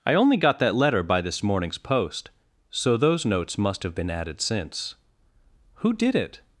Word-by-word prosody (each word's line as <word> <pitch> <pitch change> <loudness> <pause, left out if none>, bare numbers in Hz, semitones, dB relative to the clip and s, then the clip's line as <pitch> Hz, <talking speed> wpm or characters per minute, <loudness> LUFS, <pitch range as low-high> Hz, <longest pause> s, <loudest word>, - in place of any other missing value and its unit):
"I - - +3
only 270 +1 +6
got 145 -7 +3
that 110 - +2
letter 140 -7 +3
by 90 +1 +2
this 90 +2 -5
morning's 95 -5 -1
post, - - -2 0.4
so 120 -2 +1
those 160 +4 +2
notes 90 -6 -1
must 100 -2 -1
have 90 -3 -6
been 90 - -4
added 85 -3 -7
since. 100 -10 -3 0.8
Who 220 +3 0
did 240 +3 +1
it?" - - -2
100 Hz, 180 wpm, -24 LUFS, 90-145 Hz, 0.8 s, only